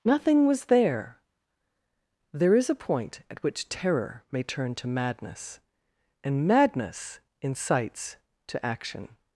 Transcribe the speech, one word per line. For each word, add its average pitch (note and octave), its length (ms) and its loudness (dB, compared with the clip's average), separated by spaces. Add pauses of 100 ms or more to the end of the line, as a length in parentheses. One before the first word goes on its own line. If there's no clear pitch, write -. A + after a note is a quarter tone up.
Nothing D4 440 4
was C#4 180 0
there! F3+ 560 2 (1120)
There F3 220 4
is B3+ 160 4
a C#4+ 100 -2
point B2+ 480 -4
at - 140 -12
which - 260 -4
terror C#3+ 600 -2
may C3 100 -2
turn B2+ 320 -4
to B2 140 -8
madness; B2 720 -6 (640)
and C#3 240 0
madness G#3 720 0 (240)
incites - 760 -4 (300)
to - 180 -8
action. A2+ 440 -8 (260)